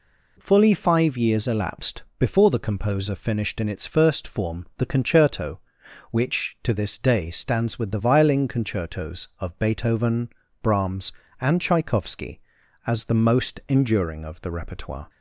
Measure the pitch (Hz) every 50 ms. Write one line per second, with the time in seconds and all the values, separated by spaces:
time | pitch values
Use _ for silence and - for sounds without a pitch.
0 | _ _ _ _ _ _ _ _ _ - 202 202 214 220 196 - - 175 170 165
1 | 165 156 127 123 117 113 110 107 104 127 113 107 95 - - - - - - -
2 | - - _ _ 135 - - 190 208 202 135 113 - - 104 95 - 104 101 98
3 | 95 101 98 - - 117 107 104 104 - - - 113 107 104 - - - - 156
4 | 160 160 156 - - - - 117 95 85 82 87 85 - _ - 120 - - 135
5 | 120 - - 165 151 143 - - 87 73 71 - _ _ _ _ _ - - -
6 | - _ - 113 123 147 - - - - - _ - - 110 101 104 101 - -
7 | - 131 120 101 80 82 - - - - 123 113 117 113 - - 117 98 101 104
8 | 101 120 135 151 156 151 139 139 139 123 - 120 110 - - 101 85 82 - 95
9 | 82 78 82 - - - _ _ 95 87 - _ 110 110 110 - - 117 117 107
10 | 120 117 117 117 120 117 _ _ _ _ _ _ - 113 107 101 95 92 92 95
11 | - - - - _ _ _ - 120 135 160 175 - - 175 165 160 - - 101
12 | - - - - - - - - _ _ _ _ _ _ _ _ _ - 117 113
13 | - - 113 113 113 117 120 127 - - - - - - 135 135 139 113 110 101
14 | 90 80 78 80 80 78 82 - - 90 85 85 - - - - - - 69 69
15 | 76 - _ _